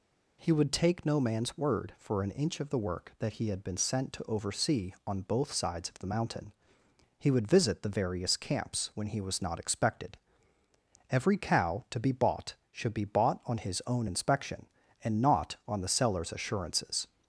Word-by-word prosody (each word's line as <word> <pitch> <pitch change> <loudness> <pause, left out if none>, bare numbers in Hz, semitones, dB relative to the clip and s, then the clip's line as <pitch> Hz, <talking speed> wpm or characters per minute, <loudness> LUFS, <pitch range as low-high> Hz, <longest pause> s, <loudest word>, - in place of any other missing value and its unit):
He 165 - +4
would 150 -3 +3
take 170 -1 +3
no 150 -1 +3
man's 115 -1 -1
word 145 0 0
for 105 -3 -2
an 100 0 -3
inch 155 +3 -2
of 145 - -7
the 140 - +1
work 105 -3 -5
that 110 -2 -2
he 110 -1 -3
had 95 -1 -4
been 95 -2 -6
sent 130 +7 +1
to - - -7
oversee 100 - -1
on 100 -2 -3
both - - -1
sides - - -2
of - - -20
the - - -9
mountain; 110 -1 -4 0.6
he 145 - +2
would 125 -5 +3
visit 185 - +5
the 105 - -3
various 90 -3 +1
camps - - -2
when 105 0 -5
he 110 0 -4
was 95 -2 -2
not - - -4
expected; - - 0 0.9
every 130 +11 +4
cow 170 -7 +2
to 125 - -4
be 135 +2 +2
bought 130 - 0 0.2
should 115 - -4
be 110 -2 -2
bought 105 +1 +3
on 120 -2 -2
his 100 -4 -3
own 125 -2 0
inspection 95 -5 0 0.4
and 110 -1 +1
not 145 +3 +4
on 105 - -2
the 90 - -5
seller's 100 -7 +2
assurances. - - -1
110 Hz, 185 wpm, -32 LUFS, 100-135 Hz, 0.9 s, visit